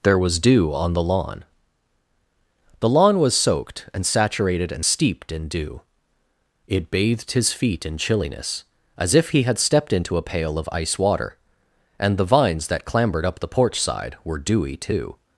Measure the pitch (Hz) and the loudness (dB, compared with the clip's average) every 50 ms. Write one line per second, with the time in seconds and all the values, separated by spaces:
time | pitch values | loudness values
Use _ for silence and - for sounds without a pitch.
0 | - 101 98 92 90 90 82 82 82 120 131 117 87 76 71 71 82 87 85 87 | 4 4 4 4 2 0 0 2 4 6 6 6 4 2 0 -2 -2 0 0 0
1 | 85 85 92 95 78 - 50 - - _ _ _ _ _ _ _ _ _ _ _ | 0 2 0 0 -2 -4 -10 -14 -18 _ _ _ _ _ _ _ _ _ _ _
2 | _ _ _ _ _ _ _ _ _ _ _ _ _ _ - _ - 113 127 156 | _ _ _ _ _ _ _ _ _ _ _ _ _ _ -6 _ 0 2 4 6
3 | 190 208 202 190 151 127 - - - 131 90 71 - - - - - - - 101 | 6 6 4 4 2 2 2 2 2 2 0 0 -2 -8 -14 -18 -18 -10 -8 -4
4 | 92 - - 117 107 107 - - 104 92 90 85 90 82 - 85 82 - - - | -4 -2 2 2 0 0 0 -2 0 0 0 0 -2 -4 -4 -4 -2 -2 0 0
5 | 160 117 82 - - - 82 78 80 76 - 85 76 - - - _ _ _ _ | 0 0 0 -4 -10 -10 -8 -8 -8 -6 -4 -6 -6 -6 -10 -16 _ _ _ _
6 | _ _ _ _ _ _ _ _ _ _ _ _ _ - 101 95 82 _ - 92 | _ _ _ _ _ _ _ _ _ _ _ _ _ -2 -2 -2 -2 _ -2 0
7 | 101 113 117 113 - - - 127 110 - - - 131 120 90 - - 80 80 78 | 2 0 0 -2 -4 -2 -2 0 0 0 -2 -2 -2 -2 -2 -2 -6 -8 -6 -6
8 | - - 113 104 80 73 - - - - - - - _ _ _ _ _ _ - | -2 0 0 0 0 -4 -8 -10 -10 -10 -10 -10 -12 _ _ _ _ _ _ -4
9 | - 87 123 165 165 - - 147 123 113 107 - - - - 151 147 - 107 90 | 0 4 4 4 4 4 2 2 2 2 0 0 0 2 2 2 2 2 0 0
10 | 85 - 92 85 78 - - 85 80 78 78 80 78 - - 85 82 - - - | 0 0 -2 -4 -2 -2 -4 -2 -2 -2 -4 -4 -6 -4 -6 -6 -4 -4 -2 0
11 | 95 101 92 - 55 - - _ _ _ _ _ _ _ _ _ _ _ _ _ | 2 0 2 0 -4 -8 -10 _ _ _ _ _ _ _ _ _ _ _ _ _
12 | 98 101 101 95 95 90 127 147 135 98 82 80 76 - 87 - - - - 117 | 0 0 2 2 2 4 4 4 4 2 0 -2 -4 -4 -4 -4 -4 -2 0 0
13 | 120 110 82 80 80 90 - - - - - 127 123 110 - - - - 55 50 | 0 2 0 -2 -2 -4 -4 -4 -10 -4 0 0 0 0 0 -4 -4 -4 -4 -6
14 | 50 - - - _ 82 80 73 69 - 110 107 76 69 69 - - - 107 90 | -8 -10 -12 -12 _ -8 -8 -6 -2 0 0 0 0 -2 -6 -10 -6 -4 -4 -4
15 | 58 50 - _ _ _ _ | -4 -6 -12 _ _ _ _